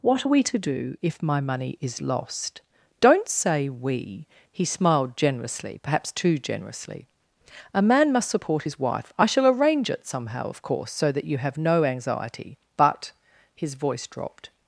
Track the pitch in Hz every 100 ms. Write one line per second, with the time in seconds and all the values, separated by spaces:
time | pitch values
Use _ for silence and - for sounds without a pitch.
0 | 226 262 269 285 - 226 175 135 123 -
1 | 175 - 160 143 139 127 131 - 131 -
2 | 139 123 - - - - _ _ _ _
3 | 240 359 453 - 190 151 139 123 131 127
4 | - 98 156 _ _ - 175 - 175 151
5 | 131 - 147 127 117 - 104 104 - 156
6 | - - 175 151 - 110 104 - - -
7 | - _ _ _ _ - - 196 208 262
8 | 302 254 - 208 - 156 151 139 127 -
9 | - - 226 - 262 247 294 311 233 -
10 | - 131 113 123 - - - 131 - -
11 | 151 139 156 139 139 143 160 170 147 127
12 | 123 113 117 - - - _ - 147 -
13 | - _ _ _ _ _ 156 135 143 127
14 | - - - _ - _